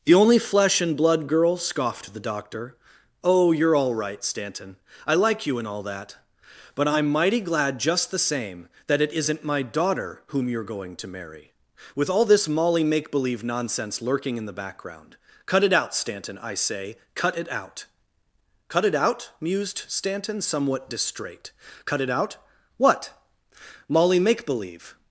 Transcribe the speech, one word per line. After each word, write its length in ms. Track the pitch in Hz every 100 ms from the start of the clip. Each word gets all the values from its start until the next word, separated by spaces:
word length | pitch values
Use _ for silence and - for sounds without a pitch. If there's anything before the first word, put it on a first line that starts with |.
"The 80 | -
only 260 | 180 214 240
'flesh 420 | - 156 196 -
and 160 | 170 143
blood' 300 | 160 165 143
girl?" 300 | 160 170 175
scoffed 560 | - - 123 - -
the 60 | 104
Doctor. 560 | 110 104 - 113 123 - _ - _ _
"Oh, 280 | 175 185 175
you're 240 | 160 165
all 180 | 151 131
right, 300 | 113 101 101
Stanton. 540 | - - 101 - 98 98 _ -
I 80 | -
like 320 | 165 220 214
you 140 | 151 123
and 80 | 110
all 160 | 104
that. 320 | 101 98 - - _ _ - - -
But 140 | - 147
I'm 200 | 151 147
mighty 320 | 151 180 233
glad 400 | 185 160 139 131
just 300 | 143 180 -
the 100 | -
same 480 | - 143 107 87 85 _ -
that 140 | 143
it 120 | 151
isn't 300 | 165 147 156
my 180 | 147 143
daughter 640 | 123 123 185 156 92 87 _
whom 220 | 135 123
you're 140 | 117
going 320 | 104 104 92
to 120 | 90 98
marry, 460 | 92 82 78 76 _ _ _ -
with 140 | - 147
all 160 | 190
this 220 | 214 202 160
'Molly 360 | 151 170 170
Make 280 | 156 156 151
Believe' 320 | 143 131 117
nonsense 580 | 120 120 120 - 107 -
lurking 360 | 117 135 139 120
in 100 | 107
the 120 | 98
background. 580 | 95 - 92 80 78 - _ _
Cut 180 | - 190
it 100 | 196
out, 200 | 175 117
Stanton, 460 | - - 101 - 98
I 160 | 117
say. 420 | 98 - 101 98 110 _
Cut 240 | - 180 165
it 120 | 165
out!" 340 | 120 92 - - _ _ _ _ _ _ _ _
"Cut 160 | 170
it 100 | 202
out?" 340 | 151 170 247 - _
mused 440 | 160 196 202 - -
Stanton 540 | - 196 196 196 208
somewhat 480 | - 151 139 131 -
distrait. 640 | 117 - - 98 87 - _ - -
"Cut 160 | - 139
it 80 | 131
out? 280 | 127 214 - _ _ _ -
What! 340 | 262 - - - _ _ _ - - - -
Molly 320 | 156 175 185
Make 280 | 196 226 -
Believe?" 480 | 123 95 85 - - _